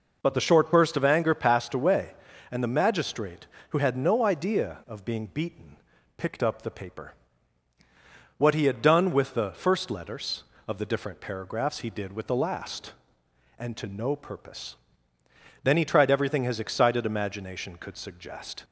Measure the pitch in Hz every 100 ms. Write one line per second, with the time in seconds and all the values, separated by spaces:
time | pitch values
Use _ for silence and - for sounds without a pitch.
0 | _ _ 139 131 - 165 151 170 160 139
1 | 139 156 160 156 117 120 - 131 151 170
2 | 90 - - - - 123 120 135 196 196
3 | 139 - 98 87 - - - 147 135 123
4 | 147 233 214 165 180 214 98 78 - 107
5 | 95 113 107 139 170 - 73 71 _ _
6 | _ - 170 - 117 - - - 92 -
7 | 69 - _ _ _ _ _ _ _ _
8 | _ - _ _ 147 151 139 113 131 165
9 | 185 139 131 120 101 - 180 185 - 95
10 | 85 127 - - - - - 101 101 113
11 | 101 90 - 95 92 110 139 - 120 101
12 | 95 101 - 127 170 131 - - - -
13 | _ _ _ _ _ _ 120 113 104 98
14 | 123 143 - 101 - - - - _ _
15 | _ _ _ _ - _ 127 156 147 165
16 | 135 139 139 143 123 113 110 - 120 120
17 | 113 107 101 101 95 92 101 85 - -
18 | - 87 - - - - -